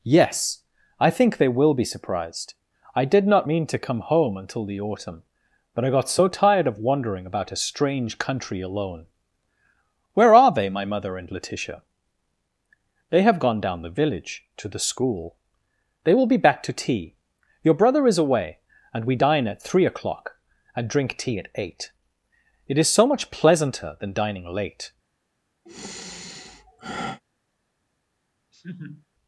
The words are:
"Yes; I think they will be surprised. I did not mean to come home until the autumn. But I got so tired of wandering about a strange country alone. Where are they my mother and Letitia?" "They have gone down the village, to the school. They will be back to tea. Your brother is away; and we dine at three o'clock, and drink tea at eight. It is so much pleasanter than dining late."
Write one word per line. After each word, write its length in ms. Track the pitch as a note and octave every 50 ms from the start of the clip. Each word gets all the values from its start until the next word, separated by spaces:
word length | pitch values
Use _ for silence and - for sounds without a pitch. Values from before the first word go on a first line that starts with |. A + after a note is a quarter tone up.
| _
"Yes; 600 | A2+ C3+ F3 C3+ - - - - - - _ _ _ _ _ _ _ _ _
I 100 | B2+ D#3+
think 280 | - - B3+ A3+ -
they 100 | - D3
will 260 | C3 A#2+ B2 C#3+ D#3 C#3+
be 120 | B2+ A2
surprised. 680 | - - - - - F#2+ F2 E2 E2 - - - - - _ _ _ _ _ _ - _
I 100 | B2+ C3+
did 220 | C#3 - G3+ G3
not 220 | G3+ G#3 F#3 -
mean 200 | C#3+ D#3+ E3 D#3
to 120 | - - B2+
come 220 | - - B2+ A2+
home 360 | G2 - D3+ E3 D#3 A#2+ G2
until 280 | F#2+ F#2+ F#2 - A#2 G#2+
the 160 | G2 G2+ G2
autumn. 420 | G2+ G#2+ G2+ - - F#2 E2+ E2 _ _ _ _ _ _ _ _ _ _ _
But 100 | A#2+ A#2+
I 60 | C3
got 180 | B2+ C3+ A#2+ -
so 180 | - - F3+
tired 400 | F#3+ - - G3+ G3+ G3+ F#3+ D#3
of 120 | C3 G#2+ G#2
wandering 480 | A2 B2 C#3 C#3+ B2 A2+ G2 F#2 F#2
about 260 | F#2 G2 G#2 F#2+ -
a 40 | -
strange 640 | - - - - - D3 C#3 C#3 C3+ A#2+ A2 - _
country 420 | - - C3+ B2 - - G#2 F#2
alone. 460 | F#2 F#2 F#2+ G#2 G2+ F#2+ F2 D#2+ D#2+ _ _ _ _ _ _ _ _ _ _ _ _ _ _ _ _ _ _ _ _ _
Where 220 | _ G3 A#3 A#3 G#3+
are 160 | - C4+ B3+
they 180 | E3 A2+ G2 G2
my 160 | F#2+ G2+ G2
mother 320 | G2+ G#2 G#2 F#2+ G2 F#2
and 120 | F#2 F2+ F2+
Letitia?" 540 | F#2+ F2+ - - - G2+ - - - - _ _ _ _ _ _ _ _ _ _ _ _ _ _ _ _ _ _ _ _ _ _ _ _ _ _
"They 120 | - F3
have 180 | F#3+ A#3 G#3 D#3+
gone 180 | C3 B2 A2+ G#2
down 240 | G2 G2 F2+ E2+
the 80 | D#2+ E2+
village, 560 | F2 C3 D3+ D3+ G#2+ E2 - - - - _ _ _ -
to 100 | - G#2
the 100 | F#2 -
school. 580 | - - - - B2+ C3 A2 F2 E2 E2+ _ _ _ _ _ _ _ _ _ _ _ _ _ _ _
They 100 | D#3+ F#3
will 120 | B3+ C4
be 100 | A3+ C4
back 260 | G3+ D#3 D3+ C3 -
to 100 | - -
tea. 440 | B2+ - - - C3 G2+ E2 - _ _ _ _ _ _ _ _ _ _ _
Your 100 | D#3+ D#3+
brother 320 | - G#3+ B3 C4 D4+ C#4
is 120 | A#3+ F#3+ E3+
away; 400 | D#3 C#3 C3 A2 F2 D#2 - _ _ _ _ _ _ _
and 100 | - A#2
we 140 | A2+ B2 C3
dine 320 | A#2 C3+ C#3+ D#3 D3 B2 G#2
at 120 | G2+ -
three 240 | - - - F#3 F3
o'clock, 520 | B2 - - - G2+ E2 - _ - - _ _ _ _ _ _ _ _
and 120 | A#2+ A#2 A2
drink 280 | - D3 C3+ A#2+ -
tea 220 | - - C#3 A#2 F#2
at 120 | - - _
eight. 340 | - G#2 E2+ _ _ - - _ _ _ _ _ _ _ _ _ _ _ _ _ _ _ -
It 100 | C#3 D3
is 100 | D#3+ -
so 160 | - - A3
much 260 | C#4 C#4+ - - -
pleasanter 680 | - - - D#3 F3 D#3 D3+ C3+ - - - D#2 D2+ _
than 140 | G#2+ G2
dining 320 | F#2+ A2 G#2+ G#2+ G2+ F#2 F2
late." 480 | F2 F2 G2+ G2+ E2+ _ _ - - _ _ _ _ _ _ _ _ _ _ _ _ _ _ _ - - - - - - - - - - - - - - - - - - - _ _ _ _ - - - - - - - - _ _ _ _ _ _ _ _ _ _ _ _ _ _ _ _ _ _ _ _ _ _ _ _ _ _ _ _ _ F3+ - - D#3 C#3+ D3+ D#3+ _ _ _ _ _